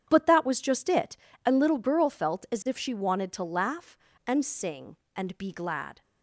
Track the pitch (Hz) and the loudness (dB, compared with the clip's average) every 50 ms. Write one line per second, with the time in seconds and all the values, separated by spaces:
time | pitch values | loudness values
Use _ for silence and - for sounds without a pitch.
0 | _ _ 311 311 - - 339 277 - 254 262 - - 277 262 - - - 370 - | _ _ 4 6 8 8 6 6 6 2 -2 -2 0 0 -2 0 0 2 2 2
1 | - - - _ _ - - _ _ - 262 269 285 311 320 254 202 254 294 330 | 0 -2 -12 _ _ -20 -20 _ _ 2 2 4 4 2 2 0 0 0 2 2
2 | 320 285 - - 170 156 165 190 - _ 240 208 - 254 262 - - 277 240 202 | 2 0 0 -2 -2 -2 -2 -4 -6 _ -6 -4 -4 -6 -6 -4 -6 -6 -4 -2
3 | 196 190 185 196 190 185 - - 185 165 170 175 190 226 302 349 - - - _ | -2 -2 -2 -2 -4 -6 -6 -8 -8 -4 -2 -2 -2 -2 -4 -8 -12 -20 -20 _
4 | _ _ _ _ _ - 254 294 269 - - - - 175 147 135 131 107 - _ | _ _ _ _ _ 0 0 0 0 -2 -6 -6 -8 -8 -8 -8 -14 -18 -20 _
5 | _ _ _ 185 196 185 180 _ 196 196 165 - 170 175 160 143 147 143 - _ | _ _ _ -8 -8 -8 -8 _ -10 -10 -8 -8 -6 -6 -6 -6 -8 -12 -16 _
6 | _ _ _ _ | _ _ _ _